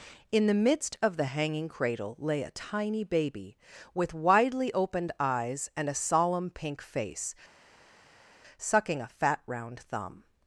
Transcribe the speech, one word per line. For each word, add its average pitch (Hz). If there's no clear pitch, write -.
In 214
the 208
midst 240
of 196
the 151
hanging 156
cradle 113
lay 147
a -
tiny 214
baby, 135
with 175
widely 226
opened 180
eyes 127
and 147
a 143
solemn 175
pink 147
face, -
sucking 180
a 113
fat 147
round 117
thumb. 98